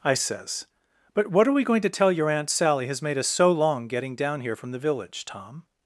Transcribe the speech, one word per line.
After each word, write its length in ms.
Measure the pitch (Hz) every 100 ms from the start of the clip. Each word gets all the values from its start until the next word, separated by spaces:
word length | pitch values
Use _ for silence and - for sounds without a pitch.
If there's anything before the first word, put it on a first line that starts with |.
I 120 | 151
says: 500 | 127 - 104 - - - _ _ _ _
"But 140 | - 208
what 200 | 175 226
are 60 |
we 100 | 277
going 200 | 240 226
to 60 | 196
tell 220 | - 196
your 200 | 175 151
aunt 180 | 151 147
Sally 380 | - 165 143 127
has 160 | 139
made 160 | 151 135
us 80 | 123
so 240 | - 180
long 360 | 170 156 139 117
getting 280 | 123 131
down 260 | 123 143 147
here 140 | 120
from 160 | 110 127
the 80 | 123
village, 460 | 151 135 87 -
Tom?" 420 | - 101 98 147 _ _